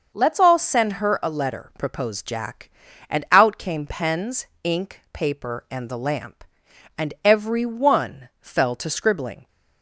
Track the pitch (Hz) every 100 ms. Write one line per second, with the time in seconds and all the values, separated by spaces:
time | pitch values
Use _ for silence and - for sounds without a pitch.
0 | _ 294 269 311 359 339 - 247 220 190
1 | 208 - 165 151 135 113 - - 139 -
2 | 120 101 - 113 110 - - _ - -
3 | - 151 - 190 220 - 196 156 147 -
4 | 165 165 214 254 - _ 170 170 196 -
5 | _ - 147 143 123 120 _ 127 120 123
6 | 135 131 117 _ - _ _ _ - -
7 | 208 - 208 214 214 233 240 226 285 220
8 | 117 131 127 _ - - 127 123 160 -
9 | 220 185 123 - - _ _ _